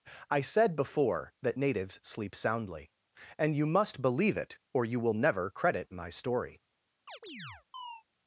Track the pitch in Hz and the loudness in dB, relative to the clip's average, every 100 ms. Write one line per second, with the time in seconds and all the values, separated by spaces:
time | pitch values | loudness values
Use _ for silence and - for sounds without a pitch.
0 | - - - 147 135 214 226 147 135 - | -18 -18 0 0 2 4 4 4 0 4
1 | 127 85 67 _ 123 123 143 101 95 - | 4 2 -4 _ -2 2 0 0 -2 -8
2 | - - 101 - 117 117 104 78 - _ | -12 -6 -6 -2 -2 -2 -4 -10 -14 _
3 | _ - - - 156 147 151 175 214 - | _ -20 -20 0 0 2 2 2 2 0
4 | 131 123 208 92 - - _ 131 117 123 | 2 4 2 2 -4 -12 _ -2 0 2
5 | 113 107 147 95 92 - 175 101 - 92 | 2 4 2 2 -4 0 0 0 -6 -10
6 | 87 - 127 120 76 - _ _ _ _ | -10 -8 -4 -2 -4 -10 _ _ _ _
7 | - 679 427 254 1077 762 _ 1017 960 906 | -18 -16 -14 -14 -14 -16 _ -14 -12 -14
8 | 880 _ | _ _